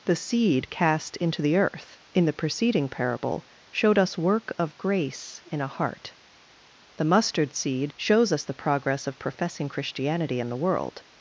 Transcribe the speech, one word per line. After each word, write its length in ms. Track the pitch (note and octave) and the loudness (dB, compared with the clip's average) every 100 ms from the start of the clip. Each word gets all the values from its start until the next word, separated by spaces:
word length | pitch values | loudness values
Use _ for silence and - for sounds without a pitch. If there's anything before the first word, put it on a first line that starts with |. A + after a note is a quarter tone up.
The 100 | - | 2
seed 540 | E3+ - A#3+ A3 C3 - | 0 2 2 4 2 0
cast 460 | - E3 D#3 - - | 0 2 2 -4 -2
into 240 | E3+ - | -2 0
the 160 | D3 E3+ | 2 2
earth, 420 | G3 - - - - | 2 -2 -18 -20 -2
in 120 | F#3 | 2
the 80 | E3 | 2
preceding 560 | - D#3 - A#3 G#3+ C3+ | 0 -4 0 2 2 0
parable, 560 | - B2 A#2+ B2+ - - - - | -2 -2 -2 -2 -4 -8 -20 -10
showed 300 | - G#3+ G3+ | 0 4 4
us 180 | F#3 - | 2 2
work 360 | E3 A3 - - | 0 0 -2 -4
of 200 | D#3+ - | -4 -2
grace 680 | F#3 G3 C#3 - - - - | -2 0 -2 -6 -16 -18 -8
in 100 | D3+ | -6
a 60 | C3 | -6
heart. 460 | - D3 - - - - - - - - - - | -2 -4 -4 -16 -20 -20 -20 -20 -20 -20 -20 -20
The 100 | - | -2
mustard 480 | D#3 F#3+ - - D3 | 4 4 2 0 -2
seed 400 | - D3 C3 D3 - | -2 -2 -2 -2 -4
shows 340 | - G#3+ A3+ | 2 4 4
us 140 | D3+ | 0
the 120 | - | -2
progress 520 | E3+ D#3+ C#3+ C#3 C3+ - | -4 0 0 0 -2 -4
of 120 | C3+ | -6
professing 500 | C3+ - F3 - C#3+ | -8 -4 -6 -4 -6
Christianity 680 | - C#3 - C3+ E3+ D3+ B2 | -4 -6 -4 -2 0 -2 -2
in 100 | A#2+ | -2
the 60 | B2 | -2
world. 460 | F3+ E3+ C#2 - - - | 0 0 -2 -10 -20 -20